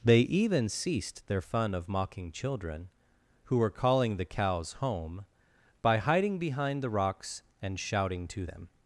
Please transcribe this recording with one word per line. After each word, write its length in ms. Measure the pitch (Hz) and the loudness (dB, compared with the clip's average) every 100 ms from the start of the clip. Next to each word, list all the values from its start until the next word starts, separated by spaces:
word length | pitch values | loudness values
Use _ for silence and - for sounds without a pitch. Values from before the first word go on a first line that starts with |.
They 180 | 113 117 | 8 6
even 460 | 123 175 220 170 110 | 6 2 2 2 0
ceased 600 | - 175 135 - - - | -2 -2 -4 -4 -14 -4
their 140 | 98 | -4
fun 340 | - 117 110 | -2 -2 0
of 120 | 92 87 | -2 -2
mocking 440 | 98 95 - 87 | -4 -4 -6 -12
children, 580 | - 131 127 82 78 90 _ _ _ _ _ | -6 -6 -4 -6 -8 -12 _ _ _ _ _
who 120 | - 123 | 0 2
were 120 | 110 | 2
calling 480 | - 127 131 120 98 | 2 2 2 2 -2
the 80 | |
cows 480 | 92 - 98 90 80 | -4 -2 0 0 -4
home, 520 | - 135 95 80 87 98 _ _ _ _ _ | -6 -4 -4 -6 -10 -16 _ _ _ _ _
by 160 | 113 110 | 2 2
hiding 420 | 113 170 208 190 | 4 2 2 -2
behind 420 | 165 131 139 139 | -4 -2 -2 -2
the 80 | 131 | -2
rocks 540 | 104 95 - - - _ _ | 2 0 -2 -12 -14 _ _
and 180 | 98 95 | -6 -6
shouting 480 | - 104 95 90 87 | -2 0 0 -2 -6
to 180 | - | -6
them. 260 | 85 92 92 _ | -8 -10 -18 _